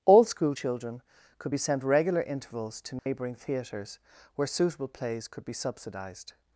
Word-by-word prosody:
All 205 Hz, +5 st, +13 dB
school 160 Hz, -10 st, 0 dB
children 125 Hz, -2 st, -4 dB, 0.4 s
could 150 Hz, -, -6 dB
be 145 Hz, -, 0 dB
sent 140 Hz, -1 st, +1 dB
regular 160 Hz, +6 st, +5 dB
intervals 115 Hz, -5 st, -7 dB
to -, -, -9 dB
neighbouring 125 Hz, -1 st, -4 dB
theatres 120 Hz, -5 st, -6 dB, 0.4 s
where 145 Hz, 0 st, +1 dB
suitable 150 Hz, -3 st, +1 dB
plays 115 Hz, -4 st, -5 dB
could -, -, -13 dB
be -, -, -7 dB
subsidised. 95 Hz, -1 st, -7 dB
135 Hz, 155 wpm, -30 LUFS, 120-145 Hz, 0.4 s, All